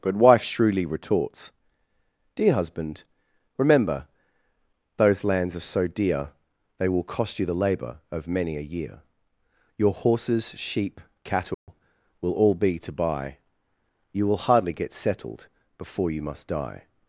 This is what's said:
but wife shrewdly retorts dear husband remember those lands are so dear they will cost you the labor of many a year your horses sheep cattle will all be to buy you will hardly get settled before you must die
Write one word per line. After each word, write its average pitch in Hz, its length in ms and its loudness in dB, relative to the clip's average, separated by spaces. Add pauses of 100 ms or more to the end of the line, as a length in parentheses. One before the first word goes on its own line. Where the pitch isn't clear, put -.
but 98 140 0
wife 120 260 8
shrewdly 95 460 0
retorts - 640 -4 (800)
dear 202 220 2
husband 80 480 -4 (540)
remember 131 500 2 (880)
those 101 280 4
lands 92 320 0
are - 160 -6
so 90 160 0
dear 82 420 -2 (480)
they 95 100 0
will 90 160 0
cost - 340 -4
you 98 80 -2
the 87 200 -2
labor 67 340 -4 (100)
of 82 160 -8
many 85 300 -4
a 73 140 -10
year 78 320 -8 (760)
your 104 160 4
horses 117 640 0
sheep - 460 -6 (220)
cattle - 520 -6 (460)
will 90 100 -2
all 104 220 4
be 90 260 0
to - 120 -12
buy 73 440 -4 (760)
you 101 120 0
will 101 220 0
hardly 110 240 4
get - 220 -8
settled - 560 -6 (260)
before - 340 -4
you 78 120 -4
must 73 260 -10
die 64 360 -6 (240)